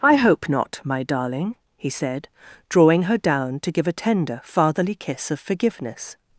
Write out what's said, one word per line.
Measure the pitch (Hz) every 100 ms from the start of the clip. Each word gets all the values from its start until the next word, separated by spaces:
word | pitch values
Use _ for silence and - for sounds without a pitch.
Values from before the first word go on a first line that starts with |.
"I | 285
hope | 285 233 160 -
not, | 139 - -
my | 139 131
darling," | 127 135 127 131 190 233 _ _
he | 143
said, | - 139 131 - _ - - _
drawing | 180 160 170
her | 180 233
down | 180 139 131 135
to | -
give | 170 170
a |
tender | - 226 208 143 117
fatherly | - - 156 156 180
kiss | 208 - 135 -
of | 147
forgiveness. | - 190 233 - 120 101 - - _